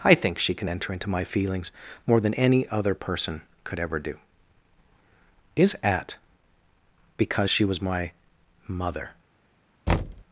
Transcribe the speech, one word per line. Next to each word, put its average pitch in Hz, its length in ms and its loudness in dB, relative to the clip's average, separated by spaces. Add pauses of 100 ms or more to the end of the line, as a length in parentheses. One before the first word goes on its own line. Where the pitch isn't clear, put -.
I 196 120 10
think 87 240 -2
she - 140 0
can 92 160 -4
enter 90 240 -4
into 92 180 -6
my 92 140 0
feelings 95 460 -2 (360)
more 117 140 6
than 104 140 0
any 127 360 4
other 101 240 0
person - 500 -4 (220)
could 85 160 -8
ever 80 180 -4
do. 73 160 -6 (1400)
Is 190 260 4
at - 340 -2 (1000)
because 101 340 0
she - 160 2
was 95 160 0
my 90 320 -4 (560)
mother? 90 480 -6 (1160)